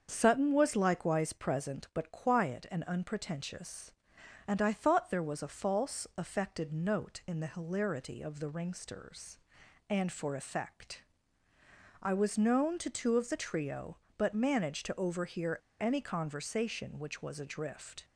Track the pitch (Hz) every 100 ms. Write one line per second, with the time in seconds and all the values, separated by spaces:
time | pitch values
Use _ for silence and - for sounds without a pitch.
0 | - - 226 240 285 277 294 214 185 175
1 | 175 160 160 - - 135 143 139 - 170
2 | - - - 247 160 120 - 175 - 180
3 | 180 208 - 147 - - 170 - - _
4 | _ - - - - 202 214 214 302 349
5 | - 185 156 147 143 - 202 196 277 -
6 | - - 170 - 196 - 151 156 175 202
7 | - - - 160 156 180 165 190 208 135
8 | - 120 151 147 151 160 175 180 - -
9 | - - - - _ - - - _ 202
10 | 185 - 147 139 - 170 - _ - -
11 | _ _ _ _ _ _ - - - -
12 | 196 190 208 214 220 247 302 349 277 -
13 | 240 233 240 208 - 165 143 135 - 170
14 | _ - 208 214 262 269 160 - - -
15 | 185 175 175 - 165 147 _ _ 214 285
16 | - 175 156 143 - 220 226 - 127 135
17 | 147 - 147 147 143 - 151 - - -
18 | -